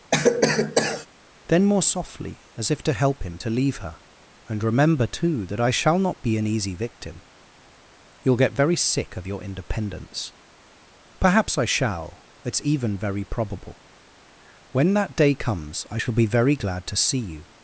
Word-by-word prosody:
Then 170 +4 +5
more 200 -1 +4
softly, 180 0 -1 0.2
as 115 - -2
if 150 - -1
to 155 - +2
help 140 0 0
him 85 -3 -10
to 115 - -6
leave 130 +1 0
her: 85 -6 -12 0.5
"And 110 0 -5
remember 135 +3 +4
too 140 - -2
that 100 +5 -6
I 120 +1 +3
shall 155 +6 +3
not 185 -1 -1
be 115 -4 0
an 110 - -1
easy 105 -3 -2
victim!" 115 +5 -10 1.0
"You'll 130 0 +3
get 130 - +3
very 150 +5 +3
sick - - +1
of 90 +1 -10
your 100 -2 -7
independence." 100 +1 -7 0.9
"Perhaps - - +4
I - - +2
shall; - - -2 0.2
it's - - -1
even 130 -9 0
very 100 0 -5
probable. 100 -3 -8 0.9
When 160 +10 +3
that 205 -2 -1
day 145 -2 +6
comes 85 - -5
I 115 - -6
shall 115 +1 -2
be 115 0 +2
very 135 +5 +4
glad 95 -6 -6
to 105 - -5
see 130 +4 +3
you." 80 -6 -12
115 Hz, 165 wpm, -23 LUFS, 100-145 Hz, 1.0 s, day